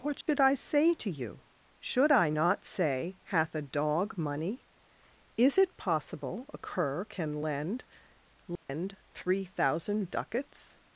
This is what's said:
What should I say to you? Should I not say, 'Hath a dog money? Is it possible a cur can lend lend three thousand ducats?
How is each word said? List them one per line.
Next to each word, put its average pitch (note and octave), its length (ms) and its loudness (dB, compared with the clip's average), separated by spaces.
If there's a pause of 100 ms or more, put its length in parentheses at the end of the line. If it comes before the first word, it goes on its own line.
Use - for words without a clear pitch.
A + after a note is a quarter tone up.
What C#4+ 160 -2
should C#4+ 220 0
I C4+ 160 6
say D#4 400 4
to - 160 -4
you? C3 300 -6 (380)
Should C#4+ 320 2
I F3+ 200 6
not D#3 340 2
say, D3+ 540 0 (180)
'Hath D#3+ 180 2
a D3+ 80 -2
dog D3+ 560 -2
money? D#3+ 480 -4 (720)
Is B3+ 220 4
it F#4+ 180 2
possible D#3 760 -4
a - 60 -12
cur D3+ 440 -2
can D3+ 400 -4
lend D#3 420 -4 (640)
lend F3 500 -6 (180)
three F#3+ 300 -2
thousand F3 680 0
ducats? - 680 -6 (180)